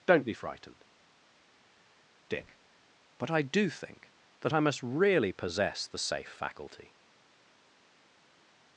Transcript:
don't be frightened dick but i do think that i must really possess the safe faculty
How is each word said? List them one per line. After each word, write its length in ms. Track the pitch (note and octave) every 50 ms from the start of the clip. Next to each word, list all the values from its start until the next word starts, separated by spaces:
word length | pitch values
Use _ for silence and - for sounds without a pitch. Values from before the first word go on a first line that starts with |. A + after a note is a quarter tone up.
| _
don't 180 | - F3+ D#3+ C#3
be 80 | A#2
frightened 540 | F2+ - - D#2 C2+ - - - - _ - _ _ _ _ _ _ _ _ _ _ _ _ _ _ _ _ _ _ _ _ _ _ _ _ _ _ _ _ _
dick 280 | F2 C#2+ - - - _ _ _ _ _ _ _ _ _ _ _ _
but 120 | _ B2+ -
i 120 | E3 D#3
do 280 | D3 C3 - G3+ G#3+ E3
think 420 | - - - - - - - - _ _ _ _ _ _
that 120 | - A#2+
i 60 | -
must 240 | D#3 D3+ D3+ C3+ -
really 500 | B2+ A#2+ B2+ D#3 G3 G3+ F#3+ D#3+ A2 F#2+
possess 540 | - - - F2+ E2 G2 G2 E2+ - - -
the 140 | - - F2+
safe 300 | - - D2+ C#2 C2+ -
faculty 680 | - - C#2 C#2+ - - D2 C#2 - - - - _ _ _ _ _ _ _ _ _ _ _ _ _ _ _ _ _ _ _ _ _ _ _ _ _ _ _ _ _ _ _ _ _ _ _ _ _